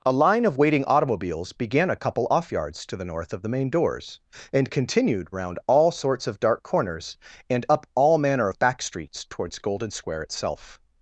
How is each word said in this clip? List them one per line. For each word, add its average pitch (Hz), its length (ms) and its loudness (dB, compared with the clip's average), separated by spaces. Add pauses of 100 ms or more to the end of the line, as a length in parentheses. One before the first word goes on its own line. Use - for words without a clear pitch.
A 131 80 4
line 180 340 4
of 156 120 0
waiting 147 280 4
automobiles 95 680 0
began 135 380 0
a 107 40 0
couple 117 360 -2
off 160 200 0
yards 82 360 -6
to 110 100 -8
the 92 80 -8
north 82 280 -6
of 95 100 -8
the 107 60 -4
main 131 200 -2
doors 123 500 -2 (320)
and 135 200 2
continued 127 600 0
round 90 360 -6
all 156 240 6
sorts 135 340 -2
of 110 140 -4
dark 117 240 2
corners 92 540 -2 (340)
and 123 180 0
up 151 240 2
all 151 240 4
manner 139 320 2
of 95 120 -4
back 127 220 2
streets - 440 -10
towards - 340 -10
Golden 104 320 -4
Square 80 320 -8
itself. - 580 -8 (220)